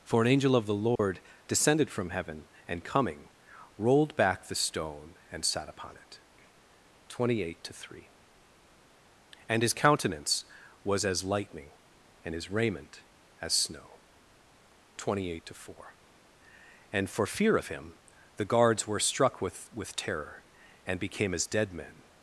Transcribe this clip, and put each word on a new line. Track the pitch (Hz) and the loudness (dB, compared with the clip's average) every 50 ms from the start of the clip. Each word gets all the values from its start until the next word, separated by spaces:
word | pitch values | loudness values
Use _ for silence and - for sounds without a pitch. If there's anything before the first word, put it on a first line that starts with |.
For | _ - - 117 | _ 2 2 4
an | 113 | 6
angel | 120 135 139 131 135 127 | 6 4 6 6 6 4
of | 123 104 | 4 4
the | 104 104 | 2 -2
Lord | 104 104 117 120 117 104 98 90 - - - - - - | 0 2 0 2 2 2 0 0 -4 -12 -20 -20 -20 -6
descended | - 110 - - 147 151 160 135 - | -2 0 4 4 4 4 4 2 0
from | - - 95 85 | -2 -6 -6 -4
heaven | 87 92 85 - 78 78 73 - - - - | -4 -6 -6 -6 -10 -14 -14 -18 -20 -18 -8
and | - 87 87 - | -8 -8 -8 -8
coming | - - 139 131 90 76 73 69 - - - - - - - - - - | 0 0 0 0 0 -4 -10 -18 -20 -20 -20 -20 -20 -20 -20 -20 -20 -8
rolled | - 104 120 135 147 156 151 - | 0 2 4 6 6 4 2 2
back | - 107 95 92 - - | 4 4 4 4 0 -6
the | - 92 | -8 -4
stone | - - - - 90 80 78 73 73 76 80 87 - - - | -4 -4 -2 -2 -4 -6 -6 -8 -12 -16 -18 -20 -20 -16 -12
and | 87 80 78 | -10 -4 -2
sat | - - 82 78 73 | -2 -2 -2 -8 -10
upon | - - - 78 76 | -14 -14 -14 -14 -14
it. | - - - - - - _ - - - - _ - - - - - _ - - - - | -18 -20 -20 -20 -20 -20 _ -20 -20 -20 -20 _ -20 -20 -20 -20 -20 _ -20 -20 -20 -20
Twenty | - - - 123 120 123 | -14 -2 0 0 2 2
eight | 107 87 82 82 - - | 0 -2 -4 -6 -10 -14
to | - - | -16 -16
three. | - - - - - - - - - - _ _ - - _ - - _ - - - - - - - - - - - - - - - - | -16 -16 -16 -18 -20 -20 -20 -20 -20 -20 _ _ -20 -20 _ -20 -20 _ -20 -20 -20 -20 -20 -20 -20 -20 -20 -20 -20 -20 -20 -20 -20 -4
And | - 113 113 | 0 2 2
his | 120 110 - | 2 2 2
countenance | - - 147 147 147 - 110 82 73 71 - - - - - - - - - - - - | 6 6 6 6 6 2 -2 -2 -2 -2 -2 -2 -2 -2 -10 -20 -20 -20 -20 -20 -8 -2
was | 98 98 98 101 | 0 0 2 2
as | 98 92 85 92 | 0 0 0 0
lightning | 95 98 104 104 - - 80 69 71 - - _ - - - - - - - - | 0 -2 -2 -2 -6 -12 -16 -16 -16 -20 -20 _ -20 -20 -20 -20 -20 -20 -12 -8
and | 85 82 | -6 -6
his | 85 85 - | -6 -6 -4
raiment | 95 110 117 113 92 71 71 - - - - - - - - _ - - | 0 0 2 0 0 -4 -10 -16 -20 -20 -20 -20 -20 -20 -20 _ -14 -10
as | 82 82 - | -4 0 0
snow. | - - - 80 71 - - - - - _ - - - _ - - - - _ _ - - - - - _ _ | 0 0 -2 -6 -14 -16 -20 -20 -20 -20 _ -20 -20 -20 _ -20 -20 -20 -20 _ _ -20 -20 -20 -20 -20 _ _
Twenty | - - 127 104 98 95 | -6 -2 -2 -2 -2 -2
eight | 87 82 82 - | -4 -6 -8 -10
to | - - | -14 -18
four. | - - - 90 - - - - _ - - - - _ - - _ - - - - - - - - - - | -16 -18 -18 -18 -18 -20 -20 -20 _ -20 -20 -20 -20 _ -20 -20 _ -20 -20 -20 -20 -20 -20 -20 -20 -14 -2
And | - 98 98 - | -2 -2 -2 0
for | - - 104 | 0 0 0
fear | - - - 202 220 180 | 0 2 2 4 4 4
of | 131 113 - | 2 0 -2
him, | 82 73 82 82 - - _ - - - - - - | -10 -10 -10 -14 -18 -20 _ -20 -20 -20 -20 -20 -6
the | - 107 | -6 -2
guards | 98 120 117 120 117 113 101 - | 2 6 6 6 6 4 2 0
were | 107 107 92 | -2 -2 0
struck | - - - - 139 123 - - | 0 -2 2 4 2 2 2 0
with | 98 90 - - - - - | -6 -6 -6 -8 -18 -12 -10
with | 110 90 - - | -10 -10 -8 -8
terror | - - - 95 78 73 71 - - - - - - - - - - - | -8 -6 -4 -6 -6 -6 -10 -14 -18 -20 -20 -20 -20 -20 -20 -20 -14 -6
and | - 92 90 | -6 -4 -4
became | 104 95 - - 107 98 87 | -4 -6 -2 0 0 0 0
as | 82 - | -2 -2
dead | - - 107 107 95 87 | 0 0 0 0 -2 -4
men. | 80 71 - - - - - - - | -12 -12 -14 -18 -20 -20 -20 -20 -20